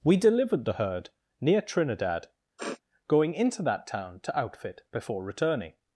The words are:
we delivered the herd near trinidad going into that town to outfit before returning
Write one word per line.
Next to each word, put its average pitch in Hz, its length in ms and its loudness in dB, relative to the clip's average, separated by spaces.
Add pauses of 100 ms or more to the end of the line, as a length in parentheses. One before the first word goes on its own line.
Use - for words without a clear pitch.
we 180 140 6
delivered 226 480 4
the 110 80 0
herd 92 360 -2 (300)
near 180 220 4
trinidad 104 640 -2 (800)
going 156 260 4
into 233 280 0
that 120 260 -2
town 95 380 -8
to - 140 -2
outfit - 440 -8 (100)
before 110 300 -6
returning 101 520 -2 (220)